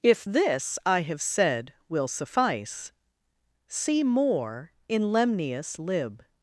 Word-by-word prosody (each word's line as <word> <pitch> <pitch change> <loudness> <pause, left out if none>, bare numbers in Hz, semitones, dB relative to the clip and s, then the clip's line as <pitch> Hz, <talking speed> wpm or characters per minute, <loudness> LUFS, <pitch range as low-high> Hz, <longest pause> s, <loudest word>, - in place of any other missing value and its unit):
If 235 -2 +6
this 140 -9 +1
I 185 -1 +4
have 160 -2 -6
said 140 - +1 0.2
will 150 -5 -1
suffice, 255 - -2 0.7
see 305 0 0
more 170 - 0 0.2
in 215 -2 0
Lemnius 175 - 0
lib. 160 - -4
185 Hz, 110 wpm, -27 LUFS, -, 0.7 s, If